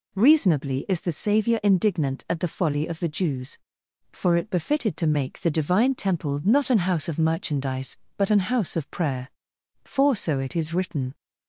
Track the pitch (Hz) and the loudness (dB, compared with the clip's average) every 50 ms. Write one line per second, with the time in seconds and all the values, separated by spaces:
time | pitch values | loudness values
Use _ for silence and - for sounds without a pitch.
0 | _ _ _ 190 214 285 320 294 - 196 156 139 - 135 131 131 - - 190 165 | _ _ _ 2 4 4 4 6 4 2 2 2 0 -2 -4 -4 -2 -2 -4 -2
1 | - 180 160 - - 208 202 220 208 233 233 - - 208 196 175 - 214 180 - | -2 -2 -2 0 0 2 0 2 2 0 0 2 2 2 2 4 2 0 0 0
2 | 147 135 135 - - - 180 160 - 170 - - 185 151 139 147 151 170 170 - | -2 -2 -2 -6 -4 -6 -4 -2 -2 -6 -2 0 0 0 0 0 -2 -2 -4 -4
3 | 180 165 - - 190 156 139 127 127 - - _ _ _ _ _ _ _ _ _ | -4 -4 -2 -2 -2 -2 -2 -2 -6 -8 -10 _ _ _ _ _ _ _ _ _
4 | _ _ - - - 180 170 170 - _ - 175 - - 294 302 - 220 156 - | _ _ -16 -2 0 2 2 2 0 _ -2 -4 0 0 -2 0 0 -4 -2 0
5 | 165 156 151 147 135 131 - - - 170 147 165 147 156 180 202 240 269 262 - | 0 0 0 0 -2 -4 -8 -2 -2 0 0 0 0 0 2 2 2 0 0 -2
6 | - 196 180 - - 143 143 143 147 190 233 285 277 - 247 202 170 185 180 160 | 0 -2 -2 0 -2 -4 -4 -2 0 2 2 2 2 2 0 0 2 0 -2 -2
7 | - - 151 151 160 160 165 165 - - 147 139 131 135 131 131 135 - - - | -2 -4 -2 0 0 0 0 -2 -4 -4 -4 -2 -2 -2 -4 -4 -4 -6 -6 -8
8 | - - _ - 202 190 214 202 185 196 247 247 180 - - 165 147 _ - - | -16 -20 _ -2 0 2 2 0 2 0 -2 -2 -2 -2 -2 -4 -6 _ -4 -2
9 | 170 143 131 127 127 - _ _ _ _ _ _ _ _ _ _ _ - - - | -2 -2 0 -4 -8 -10 _ _ _ _ _ _ _ _ _ _ _ -6 0 2
10 | 277 285 254 - - 165 143 135 135 131 - 170 156 160 165 180 185 - - 139 | 2 2 2 0 0 0 0 0 -2 -2 -2 -2 -2 0 -2 -2 -2 -2 -2 -4
11 | 131 127 139 _ _ _ _ _ _ | -4 -4 -6 _ _ _ _ _ _